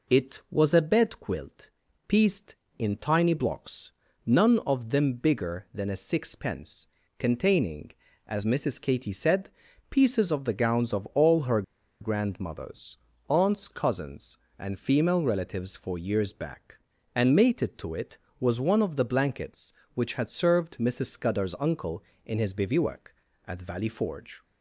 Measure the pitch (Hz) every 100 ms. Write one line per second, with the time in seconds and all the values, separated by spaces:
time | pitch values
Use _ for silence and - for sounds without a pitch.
0 | _ 131 131 - _ 143 151 170 156 214
1 | 233 - - 85 67 - - _ _ _
2 | - 208 214 - - - _ - 110 101
3 | - 165 170 160 117 71 - - - _
4 | _ _ - 135 226 226 143 131 113 135
5 | 143 123 156 123 90 87 - 98 101 98
6 | - 120 - - 127 71 78 - - _
7 | _ _ 120 120 196 185 95 76 - -
8 | _ _ - 104 107 131 143 - - 131
9 | 104 98 156 196 - _ _ _ _ -
10 | 269 - 185 147 135 101 117 117 117 104
11 | 104 143 156 165 127 110 95 _ _ _
12 | 107 104 104 92 90 78 67 - - -
13 | _ _ - 156 196 202 - - 135 92
14 | 73 69 - - _ - 98 98 - 143
15 | 170 180 143 98 90 98 92 - - 87
16 | 90 104 104 - 76 - _ - _ _
17 | _ 123 127 156 247 233 107 - 85 80
18 | 123 - _ _ 123 117 139 214 202 139
19 | 117 123 139 - 76 - - _ _ -
20 | 117 - 117 - 175 175 165 - - -
21 | 139 - 120 104 98 - 147 165 - 98
22 | _ _ - 110 107 98 98 151 139 -
23 | - _ _ _ - 90 90 90 113 -
24 | 95 71 - - _ _